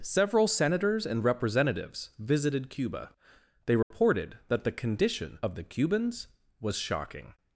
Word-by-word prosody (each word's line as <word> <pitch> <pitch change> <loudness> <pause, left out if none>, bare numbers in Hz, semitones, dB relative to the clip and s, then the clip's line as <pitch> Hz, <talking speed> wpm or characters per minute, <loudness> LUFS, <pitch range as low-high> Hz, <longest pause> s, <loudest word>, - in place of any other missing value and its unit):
Several 205 +3 +4
Senators 200 +3 +2
and 115 0 -2
Representatives 125 +2 +1
visited 140 +2 0
Cuba. 130 -5 -6 0.5
They 120 - +5
reported 115 - +1
that 120 -3 0
the - - 0
condition 125 - -1
of 110 -5 -2
the 85 - -10
Cubans 210 - -1 0.3
was - - -3
shocking. - - -5
140 Hz, 125 wpm, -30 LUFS, -, 0.5 s, They